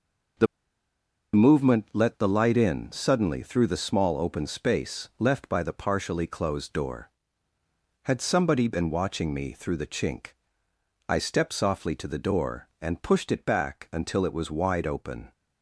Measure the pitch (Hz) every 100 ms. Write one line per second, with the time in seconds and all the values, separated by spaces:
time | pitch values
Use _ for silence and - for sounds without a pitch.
0 | _ _ _ _ 113 _ _ _ _ _
1 | _ _ _ 104 120 151 135 113 - 101
2 | 113 _ 101 104 117 117 107 65 58 -
3 | - 131 95 65 - 123 110 85 - 101
4 | 95 71 85 82 73 - 131 92 64 -
5 | - _ 120 139 - 92 80 - - 98
6 | - 85 85 - 82 73 - - 67 60
7 | - _ _ _ _ _ _ _ _ _
8 | - 127 - 180 175 135 117 87 85 82
9 | 95 - 80 69 69 58 - 82 73 -
10 | 80 58 - _ _ _ _ _ _ _
11 | - 82 - 151 160 - 101 95 87 73
12 | 76 73 95 95 67 60 - _ 82 87
13 | - 190 - - - 101 69 - - 82
14 | - 101 90 78 78 76 92 87 76 69
15 | - 60 53 _ _ _